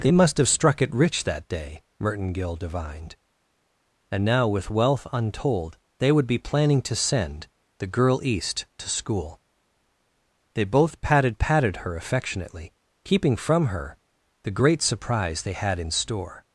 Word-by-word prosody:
They - - +4
must 180 -5 +6
have 140 - +5
struck 155 -3 +4
it 130 -2 +1
rich 160 +7 +2
that - - -4
day, 80 -2 -9 0.2
Merton 100 -3 -3
Gill 90 -2 -5
divined, 80 -1 -9 0.9
and 100 0 -1
now 120 +1 +3
with 100 0 -3
wealth 120 +3 +2
untold 110 - -3 0.2
they 130 +3 +4
would 150 -3 +4
be 120 -1 0
planning 145 -2 +2
to 115 0 -4
send 80 -5 0 0.3
the - - -6
girl 130 +7 +2
East 115 -10 -2
to - - -8
school. - - -3 1.1
They 110 - 0
both 145 +11 +2
patted 130 -7 +3
patted 125 - +2
her 85 0 -7
affectionately, 95 -3 -5 0.3
keeping 175 - +2
from 160 +5 +2
her - - -7 0.5
the 110 - -5
great 145 - +3
surprise 105 -8 0
they 95 - -6
had 95 -1 -2
in 80 -1 -7
store. 80 - -3
110 Hz, 155 wpm, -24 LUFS, 90-135 Hz, 1.1 s, must